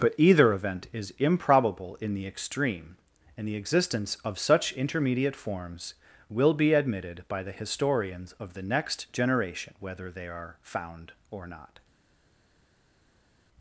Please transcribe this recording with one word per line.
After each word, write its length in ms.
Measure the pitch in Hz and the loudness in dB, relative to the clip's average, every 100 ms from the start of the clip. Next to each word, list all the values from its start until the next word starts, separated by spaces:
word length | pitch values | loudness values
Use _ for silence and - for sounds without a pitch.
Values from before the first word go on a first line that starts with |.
But 140 | 117 - | 2 6
either 340 | 165 170 120 | 8 10 8
event 360 | 98 98 92 - | 6 -2 -4 -8
is 220 | 113 101 - | -8 -8 -2
improbable 760 | 147 175 - 135 117 95 92 - | 2 2 6 6 6 -2 -12 -8
in 140 | 107 | -4
the 100 | 101 | -4
extreme; 720 | 98 - - - 139 90 80 - _ _ - - | -6 -8 -8 -4 -2 -4 -12 -20 _ _ -20 -10
and 100 | 107 | -6
the 80 | |
existence 640 | 104 98 165 - 113 101 - | -6 0 0 2 -4 -4 -6
of 140 | 113 98 | -6 -6
such 320 | - 165 - | 2 2 2
intermediate 640 | - 139 165 135 123 139 | -4 -4 -2 0 0 -2
forms 580 | - - 95 87 85 - - - - _ | -4 -8 -6 -8 -12 -14 -18 -20 -20 _
will 280 | 110 143 | 4 4
be 180 | 151 151 | 4 4
admitted 500 | 151 143 98 85 87 - | 4 2 -4 -6 -12 -6
by 160 | 98 | -6
the 80 | 92 | -6
historians 840 | - 104 - 143 131 98 90 90 - | -8 -8 -2 0 0 -2 -8 -14 -12
of 160 | 101 | -12
the 80 | 95 | -8
next 500 | 95 135 156 - - | -2 -2 -2 -10 -8
generation, 600 | - 123 127 92 - - - | -2 2 2 -2 -6 -12 -12
whether 300 | 95 92 92 | -12 -10 -12
they 160 | 90 | -10
are 320 | 87 85 85 - | -10 -10 -12 -18
found 500 | - - 85 82 82 - _ | -8 -8 -8 -14 -18 -20 _
or 160 | 101 87 | -12 -12
not. 340 | 80 - - _ _ _ _ _ _ _ _ _ _ _ _ _ _ _ _ _ _ | -14 -18 -20 _ _ _ _ _ _ _ _ _ _ _ _ _ _ _ _ _ _